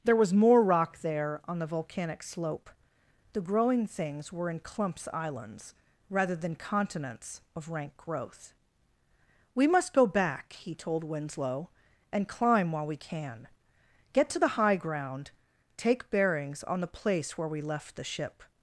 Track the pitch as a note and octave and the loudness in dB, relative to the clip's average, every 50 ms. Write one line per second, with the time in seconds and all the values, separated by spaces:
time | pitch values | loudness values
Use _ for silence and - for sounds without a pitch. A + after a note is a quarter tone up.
0 | _ A3+ A#3 A3+ A3 F3 F#3 G3+ G#3+ A#3 B3 A#3+ A3 F#3+ F3 E3 E3 - - - | _ 4 6 6 6 6 6 6 8 10 8 8 8 6 6 4 4 0 -4 -6
1 | - E3 D#3 D3+ D3 D3+ D3+ D3+ - - F3+ E3+ E3 D#3 E3+ D#3+ D#3+ - - G3 | -4 -2 -2 -2 -2 -4 -4 -8 -8 -8 -6 -4 -4 -4 -4 -6 -6 -6 -6 -6
2 | F3 E3 D3+ - - - - F3+ E3 D#3 D3+ - _ - - _ _ _ _ _ | -6 -6 -6 -10 -12 -12 -8 -6 -4 -4 -4 -6 _ -20 -20 _ _ _ _ _
3 | _ _ _ _ _ _ - G#3 F3 E3+ G3+ A3 A#3 B3 B3+ A#3+ A3 - - - | _ _ _ _ _ _ -8 -8 -4 0 2 2 4 4 2 2 0 -2 -4 -6
4 | E3 D3 C#3+ D3 D3+ - F#3+ E3+ F3 E3+ E3 E3 - - - - G#3 F#3+ E3 - | -6 -6 -6 -10 -12 -10 -8 -6 -6 -4 -6 -6 -10 -10 -4 -4 -4 -4 -4 -8
5 | - - - D#3+ D#3+ D#3+ C#3 A2+ A#2 G#2+ G#2+ - - - _ _ _ _ _ _ | -10 -8 -8 -6 -6 -6 -8 -10 -12 -14 -16 -16 -18 -20 _ _ _ _ _ _
6 | _ _ F#3+ F#3+ F#3+ F3+ F3+ D#3+ E3+ E3+ D#3+ - - - G#3 G3+ G3+ - - E3+ | _ _ -2 -2 0 0 -2 -4 -4 -6 -6 -8 -6 -2 0 0 0 -2 -4 -8
7 | C#3+ C3 A2+ - - - - - _ _ _ E3 D3 E3 E3 D#3 D3 C#3 _ - | -8 -8 -10 -12 -14 -16 -16 -16 _ _ _ -14 -10 -8 -8 -8 -8 -10 _ -14
8 | - E3+ D#3+ C3+ A#2 G2 - - - - _ _ _ _ _ _ _ _ _ _ | -8 -6 -6 -6 -6 -8 -12 -20 -20 -20 _ _ _ _ _ _ _ _ _ _
9 | _ _ _ _ _ _ _ _ _ _ _ B3 C4+ D4+ F4+ F4+ F4 - - C#4 | _ _ _ _ _ _ _ _ _ _ _ 2 4 6 6 4 2 4 4 4
10 | B3+ G3 - G3+ F#3 D#3+ C3+ - - _ - - - F3 D#3+ - - F3 D#3+ D#3+ | 4 6 4 0 0 0 -4 -6 -12 _ -20 -14 -12 -12 -12 -8 -6 -4 -4 -4
11 | E3 D3+ D#3+ D3+ D3+ D#3 - - C#3 B2+ B2+ C#3 E3+ - _ _ _ _ _ _ | -4 -4 -6 -6 -6 -8 -6 -4 -4 -4 -4 -6 -8 -12 _ _ _ _ _ _
12 | _ _ - G3+ G3 - - - A#3 A#3+ A#3+ G#3+ F3+ E3 D#3+ D3+ D3+ D3+ D#3 C#3 | _ _ -4 -4 -4 -4 -4 0 4 4 4 4 4 0 -2 -4 -4 -6 -8 -8
13 | - - F3+ D#3 D3+ C3+ A#2 A2 A#2+ - _ _ _ _ _ _ _ _ _ _ | -8 -10 -8 -8 -8 -10 -12 -14 -18 -20 _ _ _ _ _ _ _ _ _ _
14 | _ _ - C4 D4 - - F4+ F4 C#4+ - - G#3+ G#3 G3+ F3+ E3 D#3+ D#3 D3 | _ _ 2 2 2 4 4 4 4 4 4 4 4 4 4 2 0 -4 -4 -4
15 | C#3 C3+ C3 C3+ D3 - _ _ _ _ _ _ _ _ _ - - A#3 B3+ B3 | -6 -6 -8 -10 -10 -14 _ _ _ _ _ _ _ _ _ -2 2 2 2 2
16 | - _ - G3+ G3 F#3+ E3 D3 C#3+ C#3 C#3+ - - - E3+ F#3 F3 E3+ - - | 0 _ 2 2 4 4 2 0 -4 -6 -10 -10 -6 -4 -2 -2 -2 -4 -6 -4
17 | - G#3+ F#3+ E3 C#3+ - - - D#3+ D#3 D#3 D3+ C#3+ D3+ D3+ D3+ - - - - | 0 0 0 0 -2 -4 -6 -6 -4 -4 -4 -4 -4 -4 -6 -6 -8 -12 -12 -12
18 | C3 - - - D3 - _ _ - _ _ _ | -10 -8 -6 -6 -6 -8 _ _ -20 _ _ _